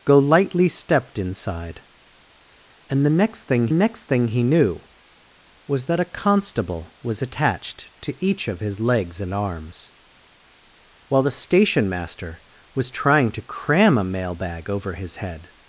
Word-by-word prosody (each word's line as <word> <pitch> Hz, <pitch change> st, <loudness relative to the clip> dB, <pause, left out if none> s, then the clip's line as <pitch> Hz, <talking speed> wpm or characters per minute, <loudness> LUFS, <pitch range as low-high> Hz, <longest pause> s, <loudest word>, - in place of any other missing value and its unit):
Golightly 165 Hz, +6 st, +6 dB
stepped 155 Hz, -9 st, 0 dB
inside, 90 Hz, -3 st, -6 dB, 1.1 s
and 140 Hz, +1 st, +2 dB
the -, -, +5 dB
next 205 Hz, +8 st, +2 dB
thing 120 Hz, -3 st, +1 dB
next 215 Hz, +8 st, +2 dB
thing 120 Hz, -4 st, +1 dB
he 120 Hz, +2 st, 0 dB
knew 145 Hz, +5 st, +3 dB, 0.8 s
was 135 Hz, -3 st, -2 dB
that 170 Hz, +5 st, 0 dB
a -, -, +2 dB
constable 180 Hz, -, -1 dB
was 115 Hz, -3 st, -4 dB
attached -, -, -2 dB
to -, -, -7 dB
each 195 Hz, 0 st, 0 dB
of -, -, -5 dB
his 105 Hz, -1 st, -5 dB
legs 110 Hz, -7 st, 0 dB
and 95 Hz, -2 st, -5 dB
arms, 90 Hz, -5 st, -5 dB, 1.2 s
while 135 Hz, -1 st, +4 dB
the 145 Hz, -, +1 dB
Station 180 Hz, -, +4 dB
Master 85 Hz, -2 st, -6 dB, 0.3 s
was 130 Hz, -1 st, -1 dB
trying 140 Hz, -1 st, +4 dB
to -, -, -8 dB
cram 165 Hz, +2 st, +4 dB
a 105 Hz, -, +1 dB
mailbag 90 Hz, -2 st, -6 dB
over 100 Hz, -2 st, -4 dB
his 90 Hz, -1 st, -5 dB
head. 85 Hz, -4 st, -10 dB
120 Hz, 140 wpm, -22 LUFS, 95-155 Hz, 1.2 s, Golightly